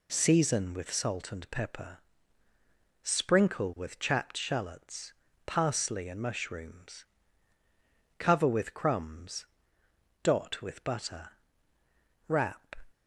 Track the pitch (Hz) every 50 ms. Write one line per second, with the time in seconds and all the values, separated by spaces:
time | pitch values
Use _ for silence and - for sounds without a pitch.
0 | _ _ - - - - 160 170 151 - 123 104 95 90 90 92 85 - - -
1 | - 120 95 90 - - 107 92 87 _ - - 110 - - - 92 90 90 -
2 | _ _ _ _ _ _ _ _ _ _ _ _ _ _ _ _ _ _ _ _
3 | _ - - - - - 180 190 202 185 - - 104 92 87 87 90 87 - _
4 | - - 143 127 - - - - - - 151 123 101 85 82 - _ - - -
5 | - - _ _ _ _ _ _ _ - - 170 165 151 135 - - - 113 98
6 | 87 90 90 101 113 120 117 - - - - 82 80 80 87 90 92 - - -
7 | - _ _ _ _ _ _ _ _ _ _ _ _ _ _ _ _ _ _ _
8 | _ _ _ _ - 170 175 156 160 135 113 110 98 - _ - - - 127 95
9 | 82 78 78 80 87 92 - - - _ _ _ _ _ _ _ _ _ _ _
10 | _ _ _ _ _ 165 139 101 - - - - - 95 - - _ 131 123 110
11 | - - 92 80 82 - _ _ _ _ _ _ _ _ _ _ _ _ _ _
12 | _ _ _ _ _ - 160 151 123 95 - - _ _ - - - - _ _
13 | _